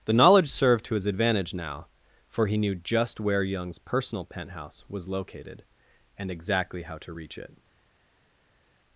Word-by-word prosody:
The 110 - +1
knowledge 175 - +9
served 120 -4 +3
to 110 - -3
his 100 -2 -2
advantage 105 -2 +1
now, 80 -5 -8 0.4
for 110 -2 +1
he 105 +1 0
knew 105 -2 0
just 115 +7 -1
where 100 -2 +1
Young's 90 -3 -5
personal - - -3
penthouse - - -11
was 100 -3 -8
located 95 -1 -8 0.5
and 95 -2 -6
exactly 90 0 -2
how 80 -1 -11
to 85 - -13
reach 80 -2 -12
it. - - -15
100 Hz, 155 wpm, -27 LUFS, 90-110 Hz, 0.5 s, knowledge